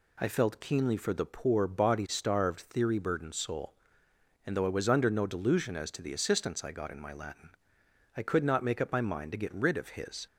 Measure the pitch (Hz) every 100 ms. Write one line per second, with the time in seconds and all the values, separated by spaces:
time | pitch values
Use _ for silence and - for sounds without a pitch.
0 | _ - 113 - 110 - - 139 131 107
1 | - 90 85 - 131 110 95 92 107 110
2 | 98 - 113 101 92 85 - 127 117 110
3 | 92 85 80 - - 80 71 _ _ _
4 | _ _ _ _ - 95 95 95 101 135
5 | 123 107 101 92 104 175 - 85 78 -
6 | 85 67 - 202 - 80 76 - 76 71
7 | 71 73 76 - 82 _ _ _ _ _
8 | _ - - 160 143 131 123 120 131 123
9 | 113 78 78 110 101 95 165 123 - -
10 | - - -